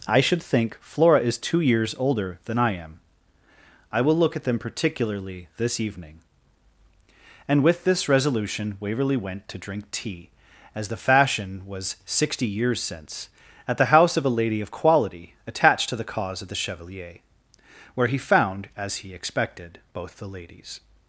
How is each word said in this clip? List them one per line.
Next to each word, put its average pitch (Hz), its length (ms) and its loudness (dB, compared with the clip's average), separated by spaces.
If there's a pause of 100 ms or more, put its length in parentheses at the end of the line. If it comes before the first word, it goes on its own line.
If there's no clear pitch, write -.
I 110 120 6
should 165 220 2
think 117 400 0
Flora 156 380 4
is 117 180 0
two - 220 -2
years 113 400 2
older 110 460 -2
than 117 120 -4
I 120 180 2
am. 82 200 -14 (960)
I 113 80 2
will 156 160 4
look 165 180 2
at 147 100 -6
them 120 120 2
particularly 104 880 -4 (100)
this 117 220 -2
evening.' 87 420 -8 (1300)
And 143 160 4
with 170 200 4
this 185 260 0
resolution 110 680 0
Waverley 123 380 -2
went 95 320 -6
to - 100 -12
drink 101 320 -8
tea 87 400 -10 (420)
(as 107 140 -6
the 110 100 -6
fashion 107 680 2
was 95 360 -8
Sixty - 440 -2
Years 110 340 -2
Since) - 480 -12 (380)
at 123 100 -2
the 123 160 4
house 165 240 8
of 139 80 -2
a 123 120 2
lady 113 220 0
of 104 120 -8
quality 107 640 2 (100)
attached - 460 2
to 123 80 -6
the 110 60 -6
cause 95 360 -6
of 98 80 -12
the 98 80 -10
Chevalier, 87 600 -10 (760)
where 123 140 2
he 131 80 0
found, 98 600 0
as 101 200 -6
he 95 160 -14
expected, 87 680 -6 (120)
both 87 240 -10
the 104 120 -14
ladies. - 520 -16 (280)